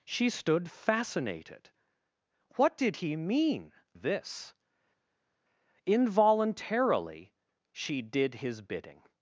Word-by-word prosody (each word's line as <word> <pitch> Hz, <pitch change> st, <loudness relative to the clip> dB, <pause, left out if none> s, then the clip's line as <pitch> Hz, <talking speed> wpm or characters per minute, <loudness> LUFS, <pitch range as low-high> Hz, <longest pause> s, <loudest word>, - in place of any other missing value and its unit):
She 245 Hz, 0 st, +1 dB
stood 170 Hz, -5 st, 0 dB
fascinated. 225 Hz, +7 st, -3 dB, 0.9 s
What 280 Hz, +6 st, +4 dB
did 235 Hz, -7 st, 0 dB
he 155 Hz, -4 st, -4 dB
mean 270 Hz, -, 0 dB, 0.2 s
this? -, -, -5 dB, 1.3 s
Involuntarily 215 Hz, -, +3 dB, 0.4 s
she 140 Hz, -4 st, -4 dB
did 130 Hz, +2 st, -1 dB
his 120 Hz, -4 st, -7 dB
bidding. 100 Hz, -, -11 dB
200 Hz, 85 wpm, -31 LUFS, -, 1.3 s, What